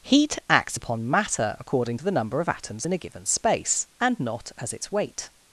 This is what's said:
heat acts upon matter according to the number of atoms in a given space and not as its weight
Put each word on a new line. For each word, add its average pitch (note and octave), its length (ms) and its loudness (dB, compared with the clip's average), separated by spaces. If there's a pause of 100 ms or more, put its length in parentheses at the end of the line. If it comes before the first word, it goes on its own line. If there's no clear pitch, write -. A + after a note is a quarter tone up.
heat D4 380 4 (100)
acts - 280 4
upon A#2 340 -4
matter D3 500 0
according A#2+ 400 0
to B2+ 80 -8
the G3 80 0
number A#2+ 280 0
of E3+ 80 0
atoms - 380 -6
in E3+ 80 -2
a F#3 60 0
given F#2+ 280 -12
space - 600 0 (140)
and B3 200 0
not A#2 400 -4
as A#2+ 140 -6
its - 180 -10
weight - 380 -4 (220)